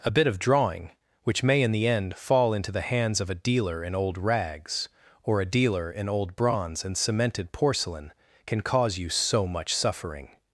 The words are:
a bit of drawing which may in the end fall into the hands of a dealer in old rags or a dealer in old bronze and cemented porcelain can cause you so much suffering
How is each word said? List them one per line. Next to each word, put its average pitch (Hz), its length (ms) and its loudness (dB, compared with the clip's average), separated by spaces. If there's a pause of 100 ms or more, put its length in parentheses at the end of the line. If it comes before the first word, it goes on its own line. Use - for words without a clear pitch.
a 120 60 0
bit 143 180 4
of 110 120 2
drawing 95 540 2 (320)
which 117 200 0
may 139 160 6
in 117 120 4
the 110 140 2
end 101 300 0
fall 123 380 4
into 101 180 -4
the 98 80 -2
hands 110 400 0
of 95 80 -2
a 95 60 -4
dealer 87 500 0
in 90 100 -4
old 95 220 -2
rags 90 720 -2 (360)
or 104 180 2
a 92 80 -2
dealer 95 420 2
in 101 160 -4
old 101 280 -2
bronze 101 500 0
and 95 100 -4
cemented 110 560 -2
porcelain 85 640 -2 (320)
can 110 140 -2
cause 117 400 0
you 85 100 -6
so 101 380 0
much 87 260 -4
suffering 78 600 -4 (220)